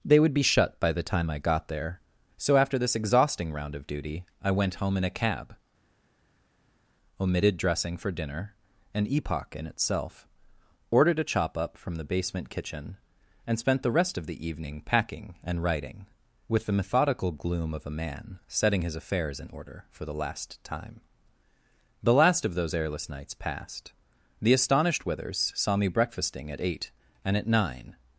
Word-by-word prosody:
They 150 +1 +8
would 155 -1 +5
be 145 - +3
shut 140 - +4
by 85 - +3
the 85 +1 -2
time 85 0 -1
I 75 -1 -4
got 80 +2 0
there, 80 +3 -6 0.4
so 140 -1 +5
after 135 -1 +4
this 125 -1 +2
exhausting 110 - +3
round 75 -1 -6
of 70 -1 -10
duty 75 +4 -7 0.2
I 100 - +1
went 95 -2 +1
home 95 0 -1
in 95 - 0
a 90 - 0
cab, 115 0 -2 1.6
omitted 95 +1 +3
dressing 85 0 0
for 95 +3 -4
dinner 85 +5 -7 0.4
(an 105 0 0
epoch 140 - -2
in 80 - -7
itself), 80 - -2 0.6
ordered 155 +7 +6
a 155 - +2
chop 80 -8 -1
up 85 +1 -4
from 90 - -7
the 80 -1 -6
basement 90 -3 -3
kitchen, 80 +5 -8 0.5
and 115 -1 0
spent 130 +3 +2
the 120 - +1
rest 175 - +2
of 80 - -8
the 80 - -8
evening 75 -2 -7
packing 110 -5 0
and 85 -1 -3
writing, 80 -4 -3 0.4
with 110 -1 0
the 105 - 0
methodical 100 +1 +2
gloom 80 +1 -3
of 75 - -8
a 75 +1 -6
man 90 +6 -7
setting 100 -4 +2
his 85 -2 -4
affairs 80 -4 -3
in - - -11
order - - -14
for - - -11
the 75 -1 -7
last 75 0 -6
time. - - -10 1.0
The 120 - +6
last 165 +6 +7
of - - 0
those 85 -2 -2
airless 80 -2 -3
nights 70 -2 -9
passed. - - -8 0.5
The 120 +3 +7
astonished 135 +5 +4
Withers - - -1
saw 100 - +2
me 100 0 +2
breakfasting 105 - -1
at 75 - -8
eight, 90 -3 -3 0.3
and 95 +1 +1
at 105 +1 0
nine. 90 - 0
90 Hz, 175 wpm, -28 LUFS, 80-115 Hz, 1.6 s, They